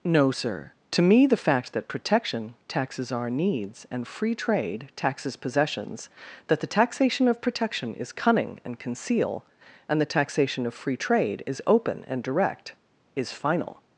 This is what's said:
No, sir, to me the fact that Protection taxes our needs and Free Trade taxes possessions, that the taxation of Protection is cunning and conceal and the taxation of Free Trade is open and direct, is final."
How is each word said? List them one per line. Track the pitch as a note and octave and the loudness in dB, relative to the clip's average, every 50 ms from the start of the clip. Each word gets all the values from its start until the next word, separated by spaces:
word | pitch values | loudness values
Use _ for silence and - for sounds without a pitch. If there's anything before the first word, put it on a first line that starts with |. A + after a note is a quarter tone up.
| _ | _
No, | F3 E3 D3+ C#3 C3+ | 4 4 6 6 4
sir, | B2+ - - A#2+ G2 D#2+ C#2 - _ _ _ _ | 2 0 -4 -4 -4 -4 -10 -14 _ _ _ _
to | - - | 2 4
me | F3 F3+ G#3 B3 C#4 | 6 8 8 8 8
the | C#4 B3 | 6 4
fact | - - E3+ C#3+ B2+ - - | 2 4 2 2 2 0 -2
that | - A2+ - - | -6 -6 -4 -4
Protection | - C3 _ - G3+ A#3 - - - A#2 A2 A2+ A#2+ _ _ - | -8 -8 _ 2 2 2 2 -2 -6 -6 -6 -8 -12 _ _ -4
taxes | - D3+ C3 - - - B2+ A#2 | -4 -4 -2 -2 -6 -8 -6 -4
our | C3 A#2+ A#2+ A#2+ | -4 -4 -2 -2
needs | B2 C3+ E3+ G#3 F3 A#2 G2+ F#2+ A2+ - - _ | -2 0 0 0 0 -2 -4 -6 -10 -16 -14 _
and | - B2 A#2+ | -8 -8 -8
Free | - - - G#3+ A3+ | -8 -6 -4 -2 -2
Trade | A3+ - - - A3 E3 A2+ F2 F#2 A2+ C#3 - _ | -2 -2 -2 0 0 0 0 -2 -6 -8 -10 -14 _
taxes | - - - - - - C#3 - | -2 -2 -2 -2 -2 -8 -8 -8
possessions, | _ - C3+ A#2+ C#3+ D3+ C#3+ - A2 G#2 G2+ G2+ A2 - - _ - - - - - _ | _ -8 0 2 2 2 2 0 -8 -8 -8 -10 -12 -12 -18 _ -20 -20 -20 -20 -18 _
that | - - - | 0 0 0
the | - | 0
taxation | - - G3+ A#3 B3 - - C4 B3 - - B3+ | -2 2 2 2 2 4 2 2 2 4 2 2
of | B3 A#3 A#3+ | 2 2 0
Protection | - B3 A#3+ - A#3 A3 - - - A#2 A2 | -2 -4 -2 -2 -6 -4 -4 -6 -6 -6 -6
is | - B2 - | -8 -10 -10
cunning | - - - A#3 A#3 F#3 A2+ G#2 F#2+ G#2 | -8 0 2 4 4 4 0 -2 -8 -12
and | _ - A#2+ - | _ -10 -10 -8
conceal | - B2 B2 - - - A#3+ A3 C3 F#2+ G2+ - _ _ _ _ - - - - _ - | -8 -8 -8 -8 -4 -2 0 0 0 -2 -4 -8 _ _ _ _ -20 -20 -20 -20 _ 0
and | D3+ D#3 | 2 2
the | D3+ | 2
taxation | - - E3 C#3+ - - E3 C#3+ C3+ - - B2 | 2 2 0 0 2 2 0 0 2 0 -4 -4
of | A#2 | -4
Free | - - - C#3+ B2+ | -6 -4 -4 -4 -4
Trade | - - - A#3 A3+ D3+ G#2+ G2+ - - | -4 0 0 2 2 2 0 -4 -6 -6
is | - C#3 - - | -8 -8 -4 2
open | - G#3+ A#3 A3+ - F#2+ - - | 4 4 4 4 -2 -6 -6 -8
and | - C3 B2+ | -6 -6 -4
direct, | A2+ C3 C3 E3+ G3 A2+ - - _ - - _ _ _ _ _ _ _ _ | -4 -2 0 0 0 0 -2 -6 _ -20 -20 _ _ _ _ _ _ _ _
is | C#3 B2 - | -6 -4 -4
final." | - - - C#3+ E3 E3 - - - - _ _ _ | -8 -4 0 0 0 0 -2 -6 -10 -18 _ _ _